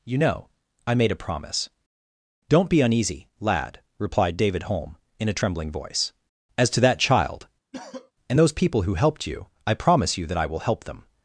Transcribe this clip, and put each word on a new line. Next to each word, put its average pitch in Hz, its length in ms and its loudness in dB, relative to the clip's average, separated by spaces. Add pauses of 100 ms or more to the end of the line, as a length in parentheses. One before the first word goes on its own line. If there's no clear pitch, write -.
You 120 140 -4
know, 147 320 0 (380)
I 120 80 2
made 117 160 4
a 90 140 -6
promise." - 440 -6 (800)
"Don't 170 220 4
be 165 100 6
uneasy, 117 480 0 (100)
lad," 90 420 -2 (180)
replied 95 360 0
David 101 280 0
Holm, 78 340 -8 (220)
in 110 100 -2
a 104 100 -6
trembling 82 360 -4
voice." - 400 -8 (440)
As 123 120 2
to - 120 0
that 123 200 2
child, - 480 0 (760)
and 131 120 2
those 160 160 4
people 127 300 0
who 98 100 0
helped 143 320 0
you, 65 220 -10 (180)
I 110 80 0
promise 151 420 2
you 85 120 -4
that 87 100 -2
I 80 80 0
will 78 140 -6
help - 260 -4
them. - 180 -14 (200)